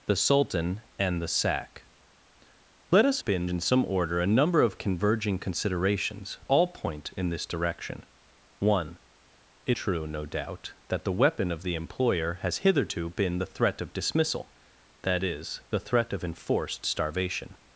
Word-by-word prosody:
The 105 Hz, -, +3 dB
Sultan 100 Hz, -5 st, +2 dB, 0.2 s
and 90 Hz, -3 st, 0 dB
the 85 Hz, -, -3 dB
Sack -, -, 0 dB, 1.0 s
Let 195 Hz, +7 st, +8 dB
us 275 Hz, -1 st, +2 dB
been 90 Hz, -5 st, -1 dB
in 90 Hz, -1 st, -2 dB
some 130 Hz, +8 st, +4 dB
order 85 Hz, -3 st, 0 dB
a 90 Hz, -, +2 dB
number 145 Hz, -, +5 dB
of 110 Hz, -5 st, +2 dB
converging 105 Hz, +1 st, 0 dB
considerations 100 Hz, +2 st, -1 dB
all 175 Hz, +6 st, +5 dB
point 75 Hz, -, -6 dB
in 90 Hz, -1 st, -1 dB
this 85 Hz, -1 st, -3 dB
direction. 85 Hz, 0 st, -4 dB, 0.5 s
(One) 90 Hz, -5 st, +1 dB, 0.7 s
It 125 Hz, -, +2 dB
true, 90 Hz, -9 st, -1 dB
no 75 Hz, -1 st, -6 dB
doubt, -, -, -7 dB, 0.2 s
that -, -, -2 dB
the 95 Hz, 0 st, -1 dB
weapon 140 Hz, -, +3 dB
of 85 Hz, +1 st, -5 dB
the 90 Hz, -1 st, -2 dB
employer 85 Hz, 0 st, 0 dB
has 195 Hz, -, +1 dB
hitherto 135 Hz, -, +1 dB
been 90 Hz, +1 st, -1 dB
the 95 Hz, -, -3 dB
threat -, -, 0 dB
of -, -, -7 dB
dismissal, -, -, 0 dB, 0.5 s
that 90 Hz, 0 st, 0 dB
is, 90 Hz, -3 st, -4 dB
the -, -, 0 dB
threat 115 Hz, -1 st, +1 dB
of 100 Hz, -, -4 dB
enforced 85 Hz, -2 st, -3 dB
starvation. 90 Hz, +4 st, -2 dB
95 Hz, 155 wpm, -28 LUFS, 85-110 Hz, 1.0 s, Let